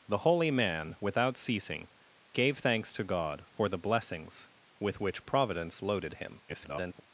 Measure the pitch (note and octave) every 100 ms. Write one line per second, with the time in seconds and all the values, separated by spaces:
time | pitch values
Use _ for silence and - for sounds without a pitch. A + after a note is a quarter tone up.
0 | - G#2 D#3+ E3+ E3 C3 G#2 D#2+ D#2+ D#2+
1 | G2+ G#2+ B2+ B2+ - G#2+ - D#2+ E2 -
2 | - - _ - B2+ C#3 C3 A2+ G#2 -
3 | G2 F#2 D#2 D2 - - G#2 F2+ F#2 A2+
4 | - E2+ D#2 - - - _ - G2+ -
5 | G2 - - C#3 B2 E2+ E2 - G2 G2+
6 | E2 - - - - - - D2 F2+ -
7 | -